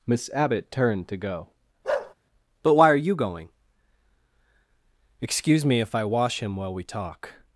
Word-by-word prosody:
Miss 120 0 -1
Abbott 145 -2 -1
turned 120 -9 -1
to 100 - -7
go. - - -8 1.1
"But 155 -1 +6
why 160 +1 +9
are 145 -1 +4
you 195 +3 0
going? 85 -4 -5 1.7
Excuse 155 -1 +2
me 125 -4 +3
if 110 - -5
I 115 -2 -1
wash 120 +3 0
him 100 -4 -6
while 95 -1 -7
we 90 -1 -9
talk." - - -11
120 Hz, 150 wpm, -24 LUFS, 100-145 Hz, 1.7 s, why